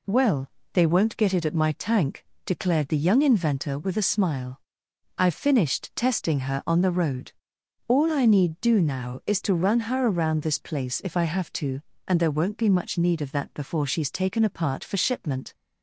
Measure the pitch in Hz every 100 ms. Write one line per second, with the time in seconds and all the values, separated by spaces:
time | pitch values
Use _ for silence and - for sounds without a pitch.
0 | - 226 254 143 139 - - - 165 175
1 | 220 - 202 180 156 165 156 151 - 226
2 | 139 - _ - - - 185 160 143 151
3 | 160 240 294 214 165 139 147 139 185 180
4 | 196 - 180 139 127 131 _ _ _ _
5 | _ - 185 - 285 269 151 - - -
6 | 247 240 - 143 131 135 - 170 185 180
7 | 160 127 - _ _ _ _ _ - 262
8 | 320 302 240 202 180 160 240 226 156 131
9 | 123 127 - 208 - 175 185 233 220 262
10 | 247 170 160 156 151 - - 151 127 -
11 | 185 175 165 180 175 - 143 131 - -
12 | - 175 165 147 185 - 226 180 - -
13 | 175 170 139 143 - - 139 160 139 -
14 | 147 - 185 226 220 - 156 139 - 190
15 | - 247 - 131 - _ _ _